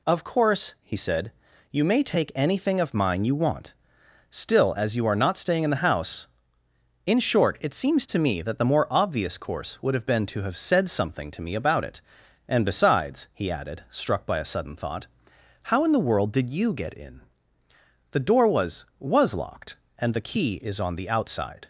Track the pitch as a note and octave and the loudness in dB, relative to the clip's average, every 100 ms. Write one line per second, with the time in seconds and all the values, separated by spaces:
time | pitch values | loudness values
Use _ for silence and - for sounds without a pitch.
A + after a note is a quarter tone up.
0 | - E3+ - B3 A3 G3+ - - _ G#2+ | 2 0 0 2 4 2 -2 -10 _ -4
1 | - E2 G#2 _ _ _ _ C#3+ D#3 A#3+ | 0 -2 -4 _ _ _ _ 0 2 2
2 | C#4 F3 D3+ C3+ D3 F#3+ - F#3+ D#3+ G#2+ | 2 -2 -2 0 0 2 0 0 0 0
3 | F#2+ F2+ A2 C#3+ D#3+ C#2+ - _ _ _ | 0 2 0 0 -2 -2 -12 _ _ _
4 | _ _ _ - - A3 G#2 F2 G#2+ A#2 | _ _ _ -6 2 4 4 2 -2 0
5 | A2+ G#2 C#3 F#3+ - E3 D3+ C#3 F3 F#2+ | 2 2 2 0 -2 0 0 2 2 2
6 | - - - _ _ _ _ _ _ _ | 0 -6 -10 _ _ _ _ _ _ _
7 | - A#3+ - A3 A#2 - D3 - C4+ D#4 | 0 2 4 4 4 2 -4 0 2 2
8 | - F3+ D3+ F2+ F#2+ G#2+ B2 D3 - C#3 | 2 2 2 0 -4 0 2 4 2 0
9 | G3+ C3+ F#2 - - E2 - - C3 C3 | 0 -2 -2 -4 -6 -6 -8 -6 -4 -2
10 | - A#2 G2+ A2 G2 F2 - F#3 F#3 - | 0 0 0 -4 -6 -4 2 2 2 0
11 | E2+ - D2 - E2+ G2+ D3 D#3 D2 - | -2 -4 -12 -8 -6 -2 0 -2 -4 -12
12 | _ - - _ - B2 G2 - G3 G#2+ | _ -20 -20 _ -2 0 2 4 4 4
13 | D2 C#2 - _ G2 D#2 C#2 D#2+ - - | 0 -10 -14 _ -6 -4 -8 -12 -12 -8
14 | - G2+ - E2 D2 F#2 C#2+ D2 D#2 E2+ | -2 -2 0 -2 -2 -4 -6 -10 -8 -8
15 | - _ _ _ _ _ - A#3+ D#4+ C#4+ | -12 _ _ _ _ _ -2 0 4 2
16 | C3+ G#2 G#2 C3+ B2 D3 A3+ C#3 D#2+ - | 4 2 2 0 -2 -2 -4 -4 -8 -10
17 | C#2+ B1+ - _ _ _ _ _ _ _ | -16 -18 -20 _ _ _ _ _ _ _
18 | _ C#3+ C3 B3 A3+ C#3+ F2+ - - _ | _ -2 2 4 6 4 0 -4 -10 _
19 | C3+ A#3+ C#4 F2+ - - - - _ - | 0 2 2 0 -6 -10 -16 -16 _ -4
20 | A#2+ A2+ - A3+ C#3 F#2 A2 G2 F2+ F2 | -2 -2 -4 -2 -2 -4 -6 -4 -4 -4
21 | F#2 A2+ - - C#2 - | -2 -2 -2 -4 -6 -10